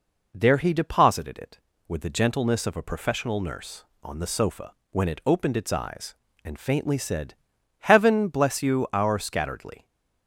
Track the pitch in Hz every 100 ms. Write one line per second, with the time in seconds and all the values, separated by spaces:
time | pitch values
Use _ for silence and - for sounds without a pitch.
0 | _ _ _ 98 117 139 175 160 160 -
1 | 139 - 71 - - - _ _ - 82
2 | 85 73 117 135 117 117 - 87 - -
3 | - 120 123 104 92 53 - - _ _
4 | - 73 85 - 101 - - _ _ 95
5 | 92 78 - 175 156 117 - 76 53 50
6 | - _ _ _ - 73 - 143 - 139
7 | - 85 69 _ _ _ _ _ - 214
8 | 226 214 208 135 139 - 135 131 123 101
9 | 104 104 - - 71 64 - - _ _
10 | _ _